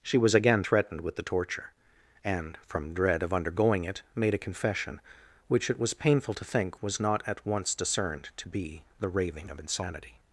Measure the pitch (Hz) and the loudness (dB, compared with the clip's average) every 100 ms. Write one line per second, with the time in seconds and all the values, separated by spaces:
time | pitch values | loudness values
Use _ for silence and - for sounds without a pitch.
0 | - 131 113 107 117 110 92 107 - 80 | 2 4 6 6 6 4 4 2 2 -4
1 | 82 - - 92 87 - - _ _ _ | -6 -6 -2 -2 -2 -8 -12 _ _ _
2 | _ _ 101 92 80 80 - 85 76 85 | _ _ -4 -2 -4 -12 -6 -6 -4 2
3 | 92 82 85 92 82 87 110 98 85 98 | 2 2 0 0 0 2 4 4 -2 -8
4 | - - 110 101 - 92 110 98 - - | -10 0 0 0 -4 -2 -2 -2 -6 -10
5 | - - - _ _ 123 - 123 117 - | -16 -20 -20 _ _ 0 2 -2 -2 0
6 | 156 143 - 104 - 123 92 - 104 - | 4 4 2 -8 -2 0 0 -4 -6 0
7 | 107 107 - 101 104 104 90 - 90 - | 0 0 -2 -4 -2 -2 -2 -2 -2 0
8 | 92 76 - - 90 101 82 80 _ _ | -2 -4 -10 -14 -8 -6 -6 -10 _ _
9 | 98 95 90 78 76 73 76 - 92 76 | -2 0 -2 -4 -12 -14 -8 -6 -6 -8
10 | - - _ | -14 -20 _